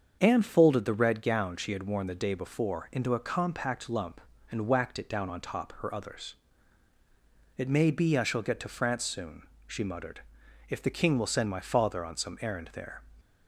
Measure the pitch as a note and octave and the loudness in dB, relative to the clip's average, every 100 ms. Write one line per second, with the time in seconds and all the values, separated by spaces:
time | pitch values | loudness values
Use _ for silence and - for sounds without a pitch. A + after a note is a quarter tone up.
0 | _ _ - B3 - - D#3+ B2+ G#2 G#2 | _ _ 6 6 4 8 8 8 0 2
1 | A#2 A2 A#2 A2+ F#2 F2 - G2 F#2+ G#2 | 2 2 0 0 -2 -6 -6 -6 -2 -2
2 | F#2+ F2+ G#2 F#2 F2 - A2 E2 - C3+ | -4 -2 -2 -2 -6 -4 -4 -4 -6 -4
3 | B2 A#2+ - - F3 D#3+ C3+ B2 - A2+ | -2 -2 -2 -2 -2 -4 -6 -6 -4 -4
4 | F2 - - - - A#2 G#2+ B2+ A#2+ - | -4 -12 -20 -20 -8 -6 2 2 0 -6
5 | - G#2 F#2 F2 - F2+ - - G#2 G#2 | -6 -4 -4 -8 -8 -8 -8 -8 -8 -6
6 | F#2+ - - - _ _ _ _ _ _ | -10 -14 -16 -18 _ _ _ _ _ _
7 | _ _ _ _ _ - C3 C#3+ D#3+ D3+ | _ _ _ _ _ -6 0 4 4 4
8 | E3 C#3+ A2 A#2+ G#2+ A2+ - - A#2+ A#2+ | 2 2 2 -2 -2 -4 -6 -2 0 0
9 | - - E2 D#2 - - - - G2 F2 | -4 -8 -10 -14 -20 -20 -12 -6 -4 -4
10 | E2 - - - - - - C#3 C3+ - | -10 -14 -20 -20 -20 -20 -10 -4 -4 2
11 | E3+ C3+ G#2 - G#2+ F#2 - B2+ G#2+ F#2 | 2 4 2 0 0 -4 0 2 2 -2
12 | E2 E2 - F2+ A2+ F#2 E2 - - - | -8 -8 -8 -6 -6 -8 -10 -12 -14 -16
13 | - - _ _ | -18 -20 _ _